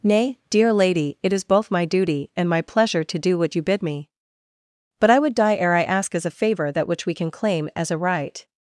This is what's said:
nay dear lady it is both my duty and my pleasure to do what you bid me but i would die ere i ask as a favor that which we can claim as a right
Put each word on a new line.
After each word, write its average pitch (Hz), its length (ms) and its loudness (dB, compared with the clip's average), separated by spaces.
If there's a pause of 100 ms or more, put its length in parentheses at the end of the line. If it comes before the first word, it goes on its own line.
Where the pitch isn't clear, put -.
nay 214 360 2 (100)
dear 220 240 4
lady 180 480 0
it 190 100 0
is 196 120 -2
both 196 260 0
my 175 160 0
duty 165 500 -2
and 175 140 0
my 165 140 0
pleasure 214 400 0
to 170 160 -6
do 180 180 0
what 170 160 -2
you 170 80 -2
bid 185 220 -2
me 147 260 -8 (920)
but 220 120 6
i 254 80 6
would 294 160 0
die 214 220 2
ere 175 180 2
i 170 80 2
ask 190 320 -2
as 170 100 -4
a 165 60 -2
favor 185 400 -2
that 156 160 -2
which 170 180 -4
we 175 80 -2
can 165 200 -4
claim 165 440 -2
as 170 160 -6
a 165 60 -2
right 170 500 -4 (160)